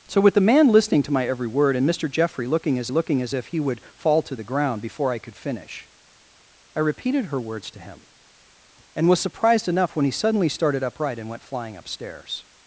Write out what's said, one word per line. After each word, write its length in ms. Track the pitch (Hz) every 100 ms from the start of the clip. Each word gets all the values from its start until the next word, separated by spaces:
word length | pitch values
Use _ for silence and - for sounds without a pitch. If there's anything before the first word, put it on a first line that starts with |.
| -
So, 120 | 196
with 140 | 196
the 80 | 208
man 260 | 190 277 294
listening 360 | 214 214 151
to 80 | 139
my 160 | 139 123
every 200 | 127 120
word, 280 | 127 143
and 100 | 127
Mister 220 | 139 170 147
Jeffrey 400 | 156 165 - 123
looking 300 | 160 156 127
as 140 | 117
looking 300 | 143 - 139
as 140 | 123
if 140 | 131 -
he 120 | 165
would 220 | 143 120 - -
fall 260 | 160 156
to 140 | -
the 100 | 120
ground 380 | 107 135 143 107
before 300 | 110 - 139
I 60 | 120
could 180 | - -
finish, 520 | 143 117 - - - _ _ _ _ _ _ _ _ -
I 40 |
repeated 460 | 156 147 247 277 185
her 140 | 139
words 300 | 113 110 -
to 80 | 101
him 220 | 98 - _ _ _ _ _ _ _ _ _
and 140 | 151 165
was 120 | 180
surprised 480 | 180 - 226 226 -
enough 280 | 175 180 -
when 80 |
he 60 | 139
suddenly 380 | - 220 220 165
started 340 | - 156 139
upright 360 | 127 - 147 113
and 100 | 110
went 140 | 117
flying 340 | - 131 113 95
upstairs. 680 | - - 110 80 - - - _